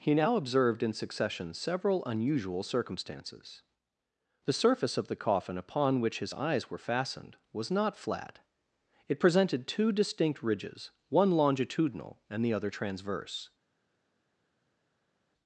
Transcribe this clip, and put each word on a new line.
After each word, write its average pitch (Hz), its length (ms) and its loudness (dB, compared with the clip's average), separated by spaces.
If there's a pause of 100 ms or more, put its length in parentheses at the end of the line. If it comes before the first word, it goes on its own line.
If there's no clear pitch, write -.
He 151 140 4
now 208 200 4
observed 127 460 2
in 113 120 0
succession 101 600 -4
several 185 520 -2
unusual 110 580 -2
circumstances. - 960 -6 (840)
The 143 60 2
surface 220 460 2
of 113 120 -4
the 107 60 -2
coffin 92 440 0
upon 135 420 0
which 113 160 0
his 95 160 -6
eyes 131 380 -2
were 87 80 -8
fastened - 580 -4 (160)
was 110 180 -6
not 202 280 0
flat; - 420 -6 (680)
it 143 100 -2
presented 175 480 4
two 220 240 2
distinct 175 500 0
ridges, - 500 -4 (180)
one 185 220 4
longitudinal 135 960 2
and 110 160 0
the 117 80 2
other 101 160 -2
transverse. 98 800 -6 (2000)